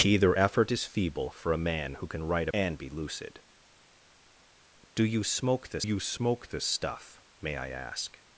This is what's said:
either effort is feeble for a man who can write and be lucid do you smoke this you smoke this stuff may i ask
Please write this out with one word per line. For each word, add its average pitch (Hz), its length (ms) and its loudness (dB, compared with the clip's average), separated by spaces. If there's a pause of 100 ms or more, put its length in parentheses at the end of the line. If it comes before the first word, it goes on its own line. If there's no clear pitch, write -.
either 98 340 6
effort 101 340 4
is 120 140 -2
feeble 73 460 -2
for - 200 -2
a 80 60 4
man 80 380 -2
who - 120 -8
can 80 160 -6
write 82 300 2
and 92 240 0
be 67 120 -10
lucid - 520 -8 (1500)
do 113 100 6
you 110 180 2
smoke - 460 0
this - 160 -2
you 107 200 2
smoke 120 500 0
this 76 160 -4
stuff - 560 -4 (200)
may 73 160 -2
i 65 120 -4
ask 64 500 -8 (180)